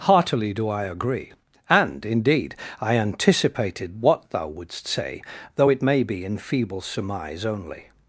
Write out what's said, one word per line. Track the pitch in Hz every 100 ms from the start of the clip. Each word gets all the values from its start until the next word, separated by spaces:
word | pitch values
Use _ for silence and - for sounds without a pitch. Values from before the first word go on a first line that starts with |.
'Heartily | - 190 - 123 107
do | 101 110
I | 104
agree; | 98 87 117 120 - - _ _ -
and, | 127 147 69 104
indeed, | 113 117 151 76 - - -
I | 110 120
anticipated | 107 92 - - - - 101 - 92 101
what | 127 165 _
thou | 92 78
wouldst | 80 85 - -
say, | - 67 - - - - -
though | 139
it | 131
may | 131 139
be | 113 95
in | 95 104
feeble | - 135 107 95
surmise | - - 98 98 78 80
only.' | 110 104 80 71 - _